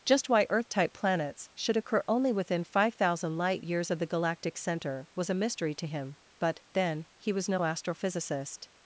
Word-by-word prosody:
Just 270 Hz, 0 st, +5 dB
why 220 Hz, -4 st, +6 dB
Earth 220 Hz, +3 st, +2 dB
type 180 Hz, -5 st, +2 dB
planets 180 Hz, -8 st, -1 dB
should 225 Hz, -1 st, +1 dB
occur 220 Hz, -1 st, +1 dB
only 250 Hz, +3 st, +3 dB
within 180 Hz, -3 st, 0 dB
five 205 Hz, +6 st, +3 dB
thousand 175 Hz, -4 st, +1 dB
light 185 Hz, +2 st, +1 dB
years 175 Hz, 0 st, -1 dB
of 175 Hz, -, 0 dB
the 170 Hz, -, -1 dB
Galactic 165 Hz, 0 st, -1 dB
Center 145 Hz, -6 st, -4 dB
was 180 Hz, 0 st, -2 dB
a 190 Hz, -, +2 dB
mystery 185 Hz, -7 st, -1 dB
to 165 Hz, -, -5 dB
him, 145 Hz, -2 st, -7 dB, 0.2 s
but, 165 Hz, -1 st, 0 dB
then, 165 Hz, -4 st, 0 dB
he 215 Hz, -, -2 dB
was 195 Hz, -2 st, -1 dB
no 190 Hz, -2 st, +1 dB
astrophysicist. 165 Hz, -3 st, -3 dB
175 Hz, 190 wpm, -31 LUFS, 165-200 Hz, 0.2 s, why